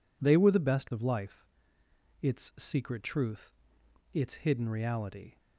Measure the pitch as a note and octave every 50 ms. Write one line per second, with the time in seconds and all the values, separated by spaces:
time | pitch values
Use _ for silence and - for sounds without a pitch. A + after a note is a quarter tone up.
0 | _ _ _ _ B2+ C#3+ D3+ E3+ G3 G3+ F#3 G3+ D3 C3 C3+ C3+ - - B2 G#2+
1 | A#2 B2+ B2 G#2+ G2 F#2+ - _ _ _ _ _ _ _ _ _ _ _ _ _
2 | _ _ _ _ - C#3 A#2+ - - - _ - - - - C#3+ A#2+ - B2 A2
3 | - - - D#3 B2+ A2+ A2 - - - _ _ _ _ _ _ _ _ _ _
4 | _ _ - E3 C3 - - - - D#3+ C#3+ A#2+ A#2 A2+ A2 A2 A2+ A#2 A#2+ A2+
5 | G#2+ G2 - G2 F#2 A2 _ _ _ _ _